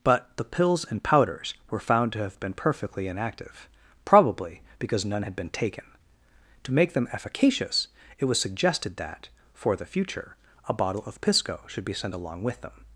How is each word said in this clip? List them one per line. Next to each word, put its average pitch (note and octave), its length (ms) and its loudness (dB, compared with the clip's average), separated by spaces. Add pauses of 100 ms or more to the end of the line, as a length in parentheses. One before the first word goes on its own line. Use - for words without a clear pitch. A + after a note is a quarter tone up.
But - 340 2
the - 60 -6
pills F3 460 0
and G#2+ 140 -6
powders G#2+ 500 2 (160)
were G#2+ 100 -4
found A#2 340 2
to G#2+ 60 -6
have G2 200 -6
been G2 140 -6
perfectly G2+ 540 -4
inactive: G2+ 600 -10 (360)
probably G#2 600 6 (160)
because G#2+ 260 -2
none G2+ 160 -2
had G2 140 -6
been F2 160 -8
taken. - 320 -4 (800)
To - 80 -6
make E3 220 4
them B2 200 0
efficacious, - 760 0 (300)
it - 60 -2
was B2+ 160 0
suggested G2 560 -2
that, D#2 320 -10 (240)
for G#2 240 0
the F2 100 -10
future, - 520 -6 (320)
a - 40 -2
bottle G2+ 320 -2
of - 160 -14
Pisco - 460 0
should - 180 -8
be G2+ 80 -4
sent F#2 220 -6
along F2 300 -8
with A#2+ 180 -4
them. - 240 -16 (100)